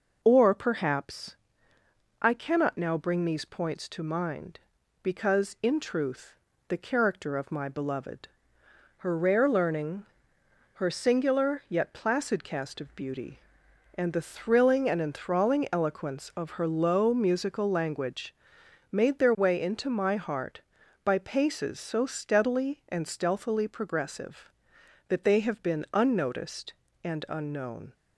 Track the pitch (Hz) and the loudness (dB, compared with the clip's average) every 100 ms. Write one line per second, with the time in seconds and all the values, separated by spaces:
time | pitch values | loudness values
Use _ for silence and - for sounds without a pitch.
0 | _ _ 220 262 214 196 240 226 160 139 | _ _ 6 8 8 4 -2 0 0 -2
1 | - - - - _ _ _ _ _ _ | -4 -16 -16 -20 _ _ _ _ _ _
2 | _ _ 233 240 - 339 311 - 170 165 | _ _ 0 0 0 2 2 2 -2 0
3 | 175 175 170 156 - - 165 151 - - | 0 0 0 -2 -6 -4 -4 -4 -10 -8
4 | 156 160 170 139 76 - _ _ _ _ | -4 -2 -4 -6 -12 -18 _ _ _ _
5 | 185 180 208 196 202 - 233 302 - 170 | -6 -2 2 2 2 -2 0 0 -2 -4
6 | 139 127 - _ _ _ _ 175 - 254 | -4 -6 -16 _ _ _ _ -6 -2 2
7 | 220 - 151 139 139 151 139 139 143 139 | 2 0 -6 -4 -4 -6 -4 -4 -4 -4
8 | 131 - - _ _ _ _ - _ _ | -6 -14 -18 _ _ _ _ -20 _ _
9 | 185 165 185 202 285 208 170 156 151 196 | -4 2 4 4 4 4 2 0 -4 -8
10 | - _ _ _ _ _ _ - 180 - | -12 _ _ _ _ _ _ -4 -2 0
11 | 247 254 269 269 277 285 _ 170 - - | 2 2 2 2 0 -2 _ -2 -2 -2
12 | 220 262 - 185 - 147 135 - 147 - | -2 -2 0 -4 -2 -8 -6 -12 -14 -10
13 | 135 135 90 139 _ _ _ _ _ - | -8 -8 -10 -14 _ _ _ _ _ -4
14 | 175 165 - - - 233 254 262 262 170 | -2 -2 -6 -10 4 6 6 4 2 0
15 | 156 143 - 180 214 285 277 175 156 - | -2 -6 -2 2 2 2 0 0 0 -2
16 | 151 135 - - 165 - 165 160 170 185 | -8 -8 -10 -8 -8 -2 -2 2 2 4
17 | 220 240 196 180 196 - 208 180 160 147 | 2 2 2 2 -2 -2 -2 0 -2 -4
18 | 131 - - _ _ - - - _ 190 | -6 -6 -14 _ _ -20 -20 -20 _ 2
19 | 247 277 254 214 190 180 175 220 269 226 | 2 4 4 4 2 2 -2 -2 -4 -2
20 | 190 208 170 139 127 - _ _ _ _ | 0 -2 -4 -6 -6 -12 _ _ _ _
21 | - 190 185 269 294 - 123 - - 226 | 0 0 0 0 0 0 -6 -6 -4 -2
22 | 262 - - 208 233 247 269 294 _ 175 | -2 -6 2 2 4 0 -2 -6 _ -6
23 | 156 - 175 202 - 220 214 - 202 160 | -6 -2 -2 -2 -2 -2 -2 -6 -4 -4
24 | 156 - - - - _ _ _ - _ | -4 -10 -14 -14 -20 _ _ _ -20 _
25 | _ 180 208 208 220 208 175 156 - 196 | _ 0 4 2 2 -4 -4 -4 -2 2
26 | 254 220 135 123 - - - _ _ _ | 2 2 0 -4 -10 -12 -16 _ _ _
27 | 175 156 - 156 147 147 127 110 104 _ | -6 -6 -6 -6 -6 -6 -8 -10 -14 _
28 | _ | _